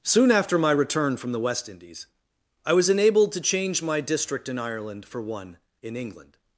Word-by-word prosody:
Soon 240 +3 +5
after 195 -5 +3
my 155 -2 +2
return 145 -1 +1
from 125 0 -8
the 120 - -4
West 125 0 -3
Indies 85 -4 -16 0.6
I 155 - +1
was 180 +1 +4
enabled 210 +1 +4
to 180 -3 -6
change 190 -2 0
my 155 -2 -2
district 150 -3 -3
in 125 -1 -6
Ireland 110 -3 -8
for 120 - -10
one 100 -6 -11 0.2
in 115 +1 -11
England. 115 -7 -12
140 Hz, 190 wpm, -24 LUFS, 115-180 Hz, 0.6 s, Soon